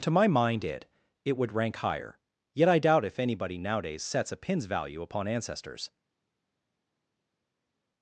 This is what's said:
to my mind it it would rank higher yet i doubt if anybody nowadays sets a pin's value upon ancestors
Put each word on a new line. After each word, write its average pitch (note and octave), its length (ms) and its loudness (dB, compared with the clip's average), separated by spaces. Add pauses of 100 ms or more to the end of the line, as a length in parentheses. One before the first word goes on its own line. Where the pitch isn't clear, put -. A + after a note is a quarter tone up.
to - 80 -2
my F#3 180 6
mind A#2 360 2
it D2 220 -6 (400)
it C3+ 120 0
would A#2+ 140 0
rank A2 240 0
higher D2 420 -4 (380)
yet D#3+ 120 6
i F3 120 6
doubt D#3 260 4
if - 140 -4
anybody G2 400 -2
nowadays F2 420 -4
sets - 300 -4
a G2+ 60 -8
pin's F3 280 -4
value E2 380 -4
upon G2 240 -4
ancestors E2+ 640 -6 (2000)